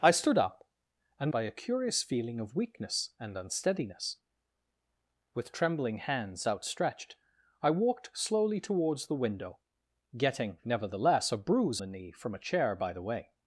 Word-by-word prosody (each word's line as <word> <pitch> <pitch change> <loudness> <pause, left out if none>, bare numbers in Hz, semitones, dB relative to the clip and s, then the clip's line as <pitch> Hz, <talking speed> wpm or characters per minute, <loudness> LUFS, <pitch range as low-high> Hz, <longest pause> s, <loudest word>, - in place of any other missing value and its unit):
I - - +13
stood - - +6
up, - - +1 0.5
and 140 +2 +1
by 115 -5 +1
a 110 - -6
curious 245 -2 +1
feeling 120 -2 -3
of 110 +5 -7
weakness 230 +3 -1
and 105 -5 -8
unsteadiness. 110 - -1 1.2
With 120 0 -5
trembling 155 -10 +1
hands 105 -6 -3
outstretched, - - -1 0.5
I 150 - +6
walked 240 +9 +2
slowly 215 -2 +2
towards 160 -7 0
the 155 - -2
window, 120 -8 -3 0.5
getting, 120 -7 0
nevertheless, 115 -4 +3
a - - +1
bruise 195 - +3
the 95 - -6
knee 95 -2 -11
from - - -7
a - - -11
chair - - +2
by 90 - -2
the 90 0 -9
way. 115 +4 -4
125 Hz, 150 wpm, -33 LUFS, 105-175 Hz, 1.2 s, I